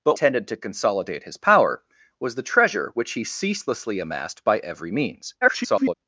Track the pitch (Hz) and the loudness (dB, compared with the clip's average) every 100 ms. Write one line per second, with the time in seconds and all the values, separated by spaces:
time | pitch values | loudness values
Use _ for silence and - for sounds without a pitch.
0 | - 151 147 120 101 110 104 95 113 98 | 2 4 2 2 -4 -8 -8 -2 0 0
1 | 90 76 87 - - 202 92 60 _ _ | -4 -8 -10 -4 4 6 6 0 _ _
2 | _ _ 127 120 131 - 226 107 69 120 | _ _ -6 -6 0 2 4 0 -4 -4
3 | 117 123 110 - 196 202 - 123 - 98 | -4 -4 -6 -4 -4 -4 -4 -4 -4 -4
4 | 82 73 76 - - 107 - 82 85 117 | -4 -6 -8 -2 2 2 -2 -10 -4 -2
5 | 131 - - _ 247 - 240 196 262 - | -2 -6 -18 _ 0 2 0 2 2 -2